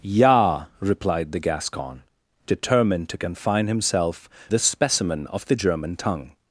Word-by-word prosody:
"Ja!" 115 +7 +5
replied 95 -5 -2
the - - -4
Gascon, 65 -1 -5 0.4
determined 105 -10 +1
to - - -7
confine 100 +5 -2
himself 95 -7 -1 0.2
this - - +1
specimen 80 -6 +2
of 100 +4 -8
the 135 - +2
German 90 - -2
tongue. 80 -8 -5
95 Hz, 130 wpm, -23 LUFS, 80-105 Hz, 0.4 s, Ja